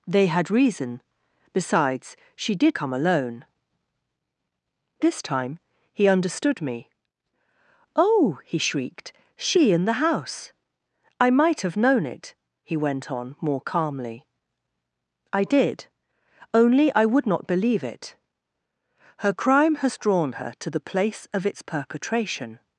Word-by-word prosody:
"They 195 +2 +4
had 175 -3 0
reason; 190 - +1 0.5
besides, 160 - 0 0.2
she 220 - -2
did 310 +6 +3
come 145 -4 -4
alone." 130 -4 -1 1.6
This 325 +1 +1
time 135 +1 -4 0.3
he 205 - +3
understood 190 - +1
me. 120 -5 -7 1.1
"Oh!" 410 +7 +4
he - - -4
shrieked, - - -3 0.2
"she 365 - +4
in 170 +1 +2
the 225 +4 0
house. 325 +1 -2 0.7
I 250 0 +6
might 300 +3 +3
have 185 +2 -3
known 250 - +4
it," 125 - -12 0.3
he 160 - -5
went 145 -2 -3
on 125 0 -7
more 145 -5 -2
calmly; 135 -8 -4 1.1
"I 195 - +2
did, 275 +7 +1 0.7
only 245 +6 +6
I 215 - +5
would 260 +5 +2
not 175 -6 -1
believe 205 +5 +1
it. - - -10 1.0
Her 205 -2 +1
crime 285 - +4
has 270 -3 -2
drawn 175 - +1
her 120 - -9
to 165 - -6
the 160 -2 -5
place 200 +3 -2
of 200 -3 -3
its 205 - -3
perpetration. 150 - -5
190 Hz, 130 wpm, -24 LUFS, -, 1.6 s, I